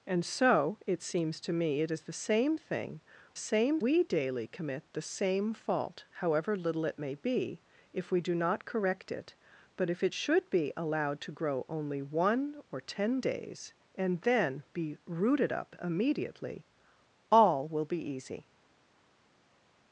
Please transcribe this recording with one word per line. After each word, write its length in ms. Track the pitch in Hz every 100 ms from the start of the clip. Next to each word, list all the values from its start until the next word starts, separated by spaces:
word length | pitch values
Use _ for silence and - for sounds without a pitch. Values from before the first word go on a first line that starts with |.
And 200 | - 180
so 520 | 170 - 254 185 143 214 -
it 140 | 175
seems 380 | - 175 160 156
to 120 | -
me 280 | 170 165 143
it 100 | 160
is 100 | 156
the 120 | -
same 440 | - - 214 277 320
thing 440 | - 131 110 156 _ - - -
same 440 | - 214 247 320
we 240 | 233 330
daily 440 | - 165 131 127 113
commit 360 | - 156 131 _
the 100 | -
same 520 | - - 196 190 208
fault, 520 | 220 - 170 120 - -
however 440 | - 175 156 160
little 300 | 202 170 160
it 140 | 160 -
may 160 | 147
be, 460 | 139 247 247 120 170 _ - _
if 180 | - -
we 100 | 180
do 140 | 170
not 300 | 170 170 -
correct 460 | - 226 190 190 -
it; 240 | - - - - - -
but 140 | - 175
if 140 | 175
it 100 | 190
should 360 | - - 339 370
be 240 | 185 147 -
allowed 440 | 165 156 147 143
to 100 | -
grow 340 | 147 156 131 -
only 320 | 156 147 143
one 600 | 139 156 190 240 285 294 -
or 100 | 139
ten 400 | - - 208 262
days, 520 | 165 - - - - _ _
and 260 | - 185 180
then 420 | 233 247 156 139 -
be 240 | 175 156 147 -
rooted 440 | 165 214 285 226
up 240 | - - -
immediately, 840 | 175 170 262 294 127 - 127 - - _ _ _ _ _ _
all 360 | 220 202 139 151
will 180 | 156
be 160 | 151 175
easy. 440 | - 131 - - - _ _ _ _ _ _ _ _ _ _ _ _ _ _